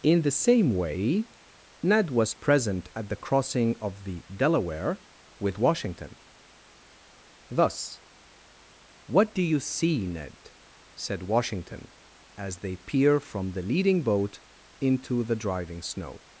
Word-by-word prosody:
In 165 +2 +6
the 145 - +2
same 215 - +5
way 95 - 0 0.6
Ned 205 0 +4
was 115 -4 +2
present 110 - +1
at 110 -2 -7
the - - -3
crossing 130 -4 +1
of 100 -2 -7
the 90 -4 -9
Delaware 95 - 0 0.4
with 100 0 -2
Washington. 130 - 0 1.3
Thus: - - 0 1.1
"'What 215 +4 +4
do 185 - +1
you 160 -4 +2
see, 145 - 0
Ned?' 80 -6 -10 0.4
said - - -5
Washington, 110 -2 -2 0.5
as 100 -3 -7
they 95 +1 -6
peer 140 +10 +3
from 100 -10 -6
the 95 0 -5
leading 185 - +2
boat 100 -3 0 0.4
into 130 -2 +1
the 115 0 -1
driving 90 -6 -5
snow. - - -8
115 Hz, 125 wpm, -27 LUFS, 95-145 Hz, 1.3 s, In